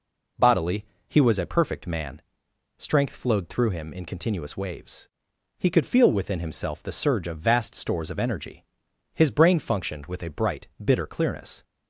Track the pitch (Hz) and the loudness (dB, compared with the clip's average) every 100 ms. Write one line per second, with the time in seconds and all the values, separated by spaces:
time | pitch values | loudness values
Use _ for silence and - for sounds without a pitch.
0 | _ _ _ - 123 104 82 92 - _ | _ _ _ 2 4 4 0 -4 -6 _
1 | _ 156 123 98 85 - 160 76 - 82 | _ 4 4 2 0 0 0 -4 -4 -4
2 | 71 69 _ _ _ _ _ _ - 147 | -6 -12 _ _ _ _ _ _ 0 0
3 | 139 - 127 107 87 - 117 87 78 87 | 0 -4 0 0 0 0 0 0 -6 -10
4 | 90 90 117 98 73 - 95 78 - - | -8 -6 -4 -4 -4 -6 -6 -8 -10 -14
5 | - _ _ _ _ _ 180 170 131 247 | -14 _ _ _ _ _ 2 2 2 4
6 | 233 107 87 90 82 - 80 73 - - | 4 4 -2 -4 -4 -4 -4 -6 -6 -2
7 | 147 117 85 80 92 120 - - - 87 | 0 0 -2 -2 2 2 0 -6 -4 -2
8 | 80 92 113 87 - - _ _ _ _ | -2 -2 -2 -4 -8 -16 _ _ _ _
9 | _ - 156 110 170 180 - 104 - 76 | _ 2 2 6 4 4 0 -4 -4 -8
10 | 73 87 85 78 110 76 - _ 107 117 | -8 -6 -6 -2 -2 -2 -12 _ 0 0
11 | 78 - 156 85 - - _ _ | 0 -2 -4 -2 -8 -10 _ _